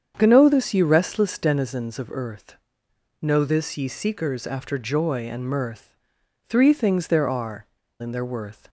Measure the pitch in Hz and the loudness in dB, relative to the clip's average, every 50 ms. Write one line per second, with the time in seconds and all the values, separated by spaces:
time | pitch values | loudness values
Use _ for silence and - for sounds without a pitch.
0 | _ _ _ - 214 220 233 262 294 294 285 269 - - - 190 175 151 156 160 | _ _ _ 2 4 6 8 8 8 8 6 2 0 0 0 2 4 4 4 4
1 | 185 - - - 208 185 - - - 156 147 143 135 117 123 127 117 117 113 - | 4 0 0 -2 -2 -2 -2 -2 0 0 0 0 -2 -4 -4 -8 -8 -6 -8 -8
2 | 123 113 - 135 127 117 107 - _ - - _ _ _ _ _ _ _ _ _ | -10 -8 -8 -8 -8 -8 -10 -14 _ -20 -20 _ _ _ _ _ _ _ _ _
3 | _ _ _ _ - 151 147 151 147 131 156 156 156 - - 147 135 127 - - | _ _ _ _ -2 0 2 2 2 2 0 -2 -2 -4 -8 -6 -6 -6 -6 -4
4 | - 208 214 - 160 147 131 120 - - 135 131 - - 143 135 113 110 139 151 | -4 -4 -4 -2 -4 -4 -4 -6 -6 -6 -8 -8 -6 -6 -6 -6 -4 -2 -2 0
5 | 165 165 139 123 117 117 117 123 123 127 139 143 127 117 110 - _ _ _ _ | 0 0 -2 -4 -6 -6 -8 -8 -6 -4 -4 -4 -4 -6 -8 -14 _ _ _ _
6 | _ _ _ _ _ _ _ _ _ _ - 233 262 285 294 - - 202 185 180 | _ _ _ _ _ _ _ _ _ _ 2 4 4 4 4 2 2 0 0 0
7 | 165 - 170 156 147 120 131 123 117 110 107 107 - _ _ _ _ _ _ _ | 0 0 0 2 2 0 -2 -2 -4 -6 -8 -12 -16 _ _ _ _ _ _ _
8 | 120 120 120 123 123 123 123 113 107 104 107 _ _ - | -10 -8 -6 -6 -6 -6 -6 -8 -8 -10 -12 _ _ -20